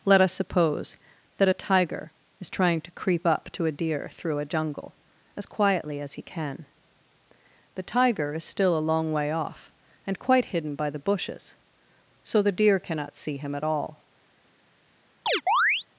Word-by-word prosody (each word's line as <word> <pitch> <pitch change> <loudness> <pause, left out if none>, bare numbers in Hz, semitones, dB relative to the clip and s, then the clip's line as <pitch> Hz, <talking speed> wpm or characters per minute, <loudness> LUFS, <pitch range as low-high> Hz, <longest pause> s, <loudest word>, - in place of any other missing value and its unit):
Let 195 -1 +7
us 190 -1 +5
suppose 175 -4 +1 0.4
that 195 -1 +5
a - - +7
tiger 185 -4 0 0.3
is 185 - -6
trying 175 -3 +2
to 170 +2 -15
creep 175 -1 0
up 160 -2 +2
to 165 - -2
a 160 - +2
deer 155 0 -3
through 155 -4 -3
a 145 - -3
jungle, 155 -1 -4 0.4
as - - -6
quietly 180 -8 0
as 145 -1 -8
he - - -9
can. 150 -2 -7 1.1
The 185 - -5
tiger 215 -10 +1
is 160 +1 -5
still 185 -4 +2
a - - +1
long 160 0 0
way 150 0 0
off, 160 -1 -5 0.3
and 195 -2 -4
quite 255 -1 +4
hidden 155 -5 -4
by 150 0 -2
the 150 0 -8
bushes, 200 +6 -3 0.7
so 215 - +3
the 205 0 +2
deer 200 0 +4
cannot 155 -4 -6
see 145 -2 -5
him 145 0 -6
at 145 - -5
all. 155 -1 -3
165 Hz, 165 wpm, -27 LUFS, 150-190 Hz, 1.1 s, Let